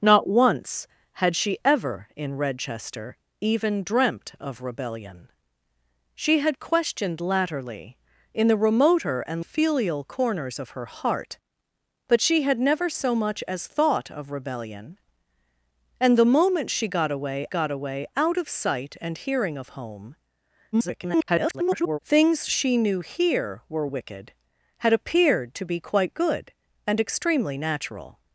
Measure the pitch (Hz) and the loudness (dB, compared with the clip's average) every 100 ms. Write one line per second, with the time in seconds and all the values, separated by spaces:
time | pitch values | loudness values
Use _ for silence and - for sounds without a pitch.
0 | 208 214 - 214 254 143 - - - _ | 8 6 6 4 4 2 -4 -10 -12 _
1 | _ - 180 170 208 190 - 285 147 95 | _ 0 0 0 -4 0 2 2 0 -6
2 | 101 - 143 139 143 127 - 113 - 117 | -10 -8 -6 -2 -4 -4 -8 -8 -10 -10
3 | 113 - _ _ 214 220 214 202 180 233 | -12 -14 _ _ -2 0 0 -2 0 0
4 | 254 113 - - 143 120 127 117 123 113 | 0 -2 -14 -10 -10 -6 -8 -6 -6 -8
5 | 101 90 - _ _ _ _ _ _ _ | -10 -16 -20 _ _ _ _ _ _ _
6 | _ - - 311 294 269 - 330 320 - | _ -6 0 2 2 -2 0 0 0 -4
7 | 196 160 175 190 180 151 123 104 92 - | -4 -2 -2 0 0 -4 -6 -10 -14 -20
8 | _ _ _ - 226 214 220 226 294 349 | _ _ _ 0 2 4 4 4 4 4
9 | 175 127 - 165 170 - 320 294 196 147 | 2 -4 -4 -6 -4 0 0 2 0 -2
10 | 139 - 247 190 131 - 131 131 120 - | -6 -2 -2 0 -6 -8 -10 -8 -10 -4
11 | 254 143 - - _ _ _ _ _ _ | -2 -2 -4 -16 _ _ _ _ _ _
12 | _ 240 - 330 277 240 262 302 349 - | _ 2 4 2 2 2 2 2 -2 -2
13 | 254 233 214 208 - 185 - - 311 165 | 0 0 -2 -4 -6 -6 -4 2 2 2
14 | - - 143 143 131 123 113 101 113 190 | -2 -12 -8 -8 -6 -6 -6 -10 -14 -18
15 | _ _ _ _ _ _ _ _ _ _ | _ _ _ _ _ _ _ _ _ _
16 | 254 233 233 277 370 359 247 - 214 180 | 4 6 6 6 4 2 -2 -4 -2 0
17 | 156 139 139 139 143 175 151 139 139 135 | 0 -2 -4 -4 -4 -2 -2 -2 -4 -6
18 | - - 320 349 - - 190 131 139 - | -4 0 0 0 -4 -4 -2 -2 -6 -8
19 | 170 165 - 269 190 143 127 - 117 104 | -8 -6 -4 -2 -2 -4 -10 -12 -12 -12
20 | 107 - _ _ _ _ _ 220 - - | -16 -18 _ _ _ _ _ 0 0 -6
21 | 180 320 - 175 311 - 359 381 320 151 | 0 0 2 0 0 -2 -2 0 -2 -2
22 | - 302 320 320 - - 262 240 214 190 | 2 4 6 2 -2 -2 2 2 2 0
23 | 170 - 349 233 110 101 _ 156 147 135 | -6 0 0 2 -2 -8 _ -4 -2 -4
24 | - 98 101 _ _ _ _ _ 233 220 | -8 -14 -14 _ _ _ _ _ 2 2
25 | - 339 349 180 123 - 170 175 - 202 | 2 4 4 2 -2 -8 -4 -6 0 2
26 | 185 - 339 156 - _ _ _ - 208 | 2 0 0 0 -6 _ _ _ -2 -2
27 | 220 - 339 311 170 135 156 151 - 101 | -2 -2 0 0 0 -2 -4 -4 -6 -10
28 | 62 - _ | -14 -18 _